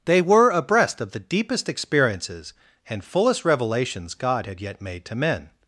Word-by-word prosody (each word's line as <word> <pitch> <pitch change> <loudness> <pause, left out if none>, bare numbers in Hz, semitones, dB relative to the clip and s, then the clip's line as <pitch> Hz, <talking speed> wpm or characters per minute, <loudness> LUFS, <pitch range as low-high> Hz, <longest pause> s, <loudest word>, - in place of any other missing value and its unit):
They 175 +2 +5
were 215 +7 +6
abreast 210 - +2
of 110 -5 -8
the - - -9
deepest 220 - -3
experiences 95 - -2 0.3
and 110 -4 -9
fullest 210 - 0
revelations 120 - -1
God 125 -4 -3
had 100 -1 -13
yet 100 -1 -11
made 90 -3 -12
to - - -11
men. - - -3
125 Hz, 170 wpm, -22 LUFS, -, 0.3 s, were